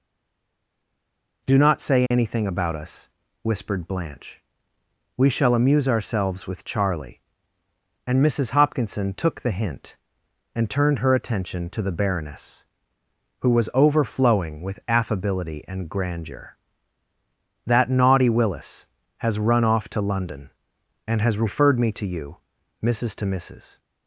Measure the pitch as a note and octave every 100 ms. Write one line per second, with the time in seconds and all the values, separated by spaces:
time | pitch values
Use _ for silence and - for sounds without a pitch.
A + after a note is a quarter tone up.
0 | _ _ _ _ _ _ _ _ _ _
1 | _ _ _ _ - C3+ D3 - - C3
2 | B2+ B2 A#2 A2+ G2+ F2+ F2 D#2 D#2+ -
3 | - _ _ _ A2+ G#2 - F#2+ E2 F#2
4 | E2 C#2 - - _ _ _ _ _ _
5 | _ - C3+ - C3 A#2+ B2+ D3 C3 A2+
6 | - A2 G2 F#2 - F2+ - A2+ G2 E2+
7 | B1+ - _ _ _ _ _ _ _ _
8 | - B2+ D3 - B2+ C#3+ D3 - A2+ -
9 | G2 F#2+ E3 - B2 F#2 F2+ C#2 - -
10 | _ _ _ _ _ A#2 A2+ C#3+ D3 C#3+
11 | C3 B2+ - G#2+ F#2 F2+ E2+ - G2 E2
12 | G2+ F2+ D2+ D2 - - _ _ _ _
13 | _ _ _ _ B2+ A#2 G#2+ C3 D3+ D3
14 | C3+ - B2+ G#2 E2 D2+ F#2 - - A#2
15 | A2+ G2 G2+ F#2+ D#2+ D2+ - F#2+ E2 G2
16 | F2+ E2+ D#2 B1 - _ _ _ _ _
17 | _ _ _ _ _ _ - A#2+ B2 B2+
18 | B2+ C3+ B2+ A2+ A2 D2+ - - - _
19 | _ _ A#2 G#2+ G#2+ A#2+ A2+ A2 - A2
20 | G2+ G2 F2+ C#2 C#2 _ _ _ _ _
21 | - A2 A2+ G#2 A2 - C#3+ B2 A#2 -
22 | G2 F2 C#2+ D2+ _ _ _ _ A2+ A#2
23 | A#2 - G2 F#2+ - - - - _ _